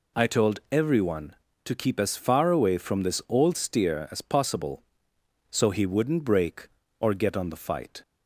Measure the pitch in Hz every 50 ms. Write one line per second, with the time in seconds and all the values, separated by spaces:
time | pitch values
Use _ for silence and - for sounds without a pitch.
0 | _ _ _ 117 117 117 - 120 107 107 104 - _ _ 135 156 156 156 139 110
1 | 95 87 80 78 76 73 - _ _ _ _ _ _ - 123 - - 127 123 -
2 | 104 - - - - - 127 139 160 175 175 165 117 95 92 87 - - 104 98
3 | 92 92 - - - - 117 127 147 175 170 - - - - 120 95 85 78 76
4 | 76 - - - - _ - 143 135 - - 92 78 71 67 - _ _ _ _
5 | _ _ _ _ _ _ _ _ _ _ - - 120 107 92 104 101 92 92 104
6 | 113 131 160 170 147 123 104 95 87 80 _ - - _ _ _ _ _ _ _
7 | - 110 101 90 107 98 - 101 90 87 78 - - - 82 65 - - _ -
8 | _ _ _ _ _